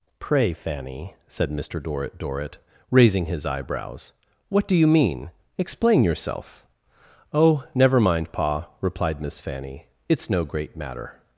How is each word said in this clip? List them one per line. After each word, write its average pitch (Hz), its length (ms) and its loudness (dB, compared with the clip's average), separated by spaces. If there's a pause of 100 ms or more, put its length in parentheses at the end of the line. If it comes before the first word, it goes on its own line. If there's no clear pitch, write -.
(180)
'Pray, 123 340 0
Fanny,' 71 640 -8 (120)
said 78 240 -2
Mister 73 300 -6
Dorrit 71 360 -6
Dorrit, 71 400 -8 (340)
raising 107 340 6
his 80 200 -4
eyebrows, 67 680 -6 (340)
'what 196 200 0
do 185 100 2
you 160 100 6
mean? 90 440 2 (260)
Explain 185 480 2
yourself.' - 600 -4 (680)
'Oh! 156 320 4 (100)
Never 127 240 6
mind, 85 320 2
Pa,' 76 360 -2 (140)
replied 82 400 -2
Miss 73 200 -6
Fanny, 67 460 -10 (200)
'it's - 220 -2
no 87 160 0
great 78 320 -6
matter. 62 420 -10 (180)